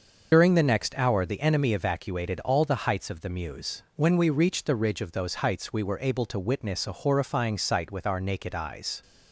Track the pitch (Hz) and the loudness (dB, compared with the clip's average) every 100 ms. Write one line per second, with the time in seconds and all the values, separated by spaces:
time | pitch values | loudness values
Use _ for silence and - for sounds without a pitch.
0 | _ _ _ 165 180 170 147 110 - - | _ _ _ 6 8 6 4 2 0 0
1 | 127 104 87 104 151 151 139 101 95 85 | 2 2 0 0 2 2 2 2 0 -2
2 | - 87 87 87 - 139 156 131 - 101 | -4 -4 -4 -4 0 0 2 0 0 -2
3 | - 87 92 90 82 67 - - _ - | -4 -8 -6 -4 -6 -8 -10 -12 _ 0
4 | 160 175 170 139 175 - - 117 110 101 | 2 4 2 4 2 0 -2 0 0 0
5 | 92 98 90 - 127 117 - 110 98 98 | -4 -4 -4 -2 -2 -2 -4 -4 -2 -2
6 | 135 123 117 104 92 131 104 90 - - | -2 -2 -2 -2 -2 -2 -2 -4 -6 -4
7 | 143 139 135 139 117 104 - 98 87 98 | 0 0 0 -2 -2 -2 -2 -2 -2 -6
8 | 104 92 95 98 90 87 78 53 - - | -2 -2 -2 -4 -4 -8 -8 -10 -10 -12
9 | _ _ _ | _ _ _